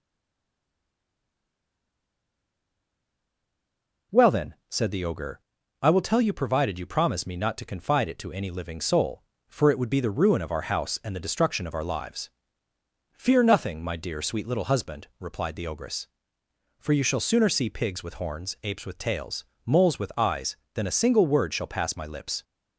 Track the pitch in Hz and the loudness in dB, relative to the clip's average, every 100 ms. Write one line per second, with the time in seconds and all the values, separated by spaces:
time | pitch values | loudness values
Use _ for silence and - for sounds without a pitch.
0 | _ _ _ _ _ _ _ _ _ _ | _ _ _ _ _ _ _ _ _ _
1 | _ _ _ _ _ _ _ _ _ _ | _ _ _ _ _ _ _ _ _ _
2 | _ _ _ _ _ _ _ _ _ _ | _ _ _ _ _ _ _ _ _ _
3 | _ _ _ _ _ _ _ _ _ _ | _ _ _ _ _ _ _ _ _ _
4 | _ 214 233 110 73 - _ - 110 98 | _ 8 8 6 -2 -10 _ -2 0 0
5 | 87 76 71 - _ _ _ _ 139 185 | -2 -4 -6 -8 _ _ _ _ 4 4
6 | 185 233 220 - 127 131 127 87 85 - | 2 2 2 0 0 2 0 -2 -4 0
7 | 165 92 - 90 107 - - 92 - 143 | 0 0 -4 -2 -2 -4 -8 -8 0 0
8 | 95 76 90 90 98 90 85 80 - 170 | 0 -4 -8 -6 -4 -6 -8 -6 0 2
9 | 78 - _ _ _ - 147 123 120 139 | 2 -4 _ _ _ 2 4 4 0 0
10 | 120 101 208 131 78 80 - 95 73 - | 0 2 4 2 0 -2 0 -2 -2 -6
11 | 110 92 85 - 165 - 87 80 82 78 | -6 -6 -6 0 0 0 -4 -4 -2 -4
12 | 60 - - _ _ _ _ _ _ _ | -6 -12 -14 _ _ _ _ _ _ _
13 | _ _ - 262 233 214 104 80 85 85 | _ _ 2 4 6 4 2 -6 -4 -4
14 | 85 76 - 110 104 120 87 135 - 73 | -4 -6 -4 -4 -2 -4 0 0 -2 -12
15 | - _ 87 - 82 80 82 78 67 - | -14 _ -10 -6 -6 -4 -8 -8 -10 -10
16 | - _ _ _ _ _ _ _ - 147 | -12 _ _ _ _ _ _ _ 0 2
17 | 135 123 - 233 214 - 113 - 110 90 | 2 -2 2 4 4 2 -2 -2 -4 -4
18 | 85 - 87 76 90 - 107 98 98 - | -10 -6 -6 -6 -10 -8 -8 -6 -8 -6
19 | 117 87 58 - _ _ - 151 180 - | -4 -4 -6 -10 _ _ 2 4 4 2
20 | 98 - 107 76 65 - _ - 98 - | -6 0 0 0 -6 -10 _ -4 -2 0
21 | 240 226 165 143 87 - 82 - 82 - | 4 4 4 4 2 -4 -6 -4 -4 -4
22 | 76 76 - - _ _ _ | -8 -10 -8 -10 _ _ _